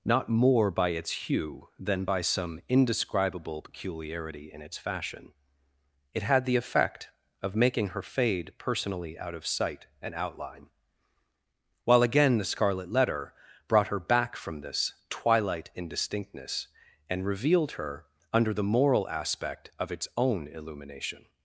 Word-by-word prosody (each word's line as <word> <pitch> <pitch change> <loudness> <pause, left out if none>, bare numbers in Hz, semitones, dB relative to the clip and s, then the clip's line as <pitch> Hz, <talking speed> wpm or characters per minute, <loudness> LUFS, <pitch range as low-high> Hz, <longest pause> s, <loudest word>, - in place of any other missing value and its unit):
Not 120 +3 +2
more 115 -2 +5
by 90 +1 +2
its 80 -1 -3
hue 75 -1 -3
than 95 -1 -1
by 95 -1 0
some 85 -1 0
indescribable 95 -10 +2
peculiarity 80 -3 -8
in 75 - -14
its 75 +3 -9
fashion, - - -6 0.8
it 115 - -3
had 130 +5 +4
the 125 -1 +3
effect 125 0 +1 0.3
of 95 +1 -4
making 120 -3 +3
her - - -6
fade 105 - 0
personally 90 -5 -3
out 85 -1 -7
of 80 - -9
sight - - -1 0.2
and - - -7
outline; - - -7 1.2
while 120 0 +8
again 130 +1 +6
the 105 - 0
scarlet 95 0 0
letter - - +1 0.4
brought 105 -2 +5
her 100 - -1
back 120 +6 +2
from 80 -3 -8
this - - -1 0.2
twilight 105 -8 +1
indistinctness, 90 -3 -4 0.4
and 90 0 -2
revealed 145 - +2
her 70 0 -7 0.3
under 115 -1 +4
the 105 -1 -1
moral 130 +5 +4
aspect - - -4
of - - -3
its - - -4
own 120 - +1
illumination. 75 -3 -9
95 Hz, 140 wpm, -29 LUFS, 85-120 Hz, 1.2 s, while